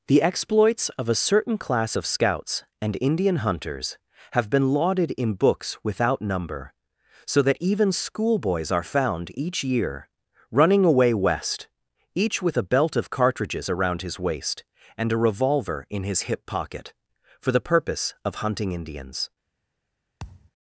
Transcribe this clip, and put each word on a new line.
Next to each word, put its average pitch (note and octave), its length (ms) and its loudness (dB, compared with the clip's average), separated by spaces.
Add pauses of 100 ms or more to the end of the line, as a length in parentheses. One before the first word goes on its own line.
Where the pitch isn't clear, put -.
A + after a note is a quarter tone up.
The C#3 140 6
exploits G#3+ 760 2
of A2+ 120 -4
a A#2 60 4
certain G#3+ 440 0
class A2+ 360 -2
of F2+ 120 -2
scouts - 580 -2 (160)
and G#2+ 220 -2
Indian E3 340 2
hunters E2 640 -4 (340)
have A#2 160 0
been C3+ 240 2
lauded E3+ 400 2
in A2+ 220 -2
books - 500 2
without A#2+ 380 0
number, E2+ 500 -4 (540)
so C#3+ 160 2
that C3 180 2
even G3 320 2
schoolboys A#2 800 0
are F2 100 2
found F#2 520 -2
each E3+ 280 -4
year G2+ 460 -2 (420)
running F3+ 340 4
away B2+ 280 6
west, F#2 560 0 (460)
each G#3 280 -2
with F3 140 0
a A2+ 80 0
belt C3+ 320 2
of A#2 140 -2
cartridges A#2 580 0
around F2+ 340 -2
his F2+ 160 -8
waist E2 460 -4 (320)
and A2+ 160 -2
a A2+ 60 0
revolver A2+ 720 0
in G2+ 140 -4
his G2 180 -2
hip - 240 -4
pocket, - 480 -8 (440)
for - 140 -2
the A#2+ 80 4
purpose - 540 -2 (100)
of G2 120 -2
hunting G#2 360 -2
Indians. D2 580 -8 (1300)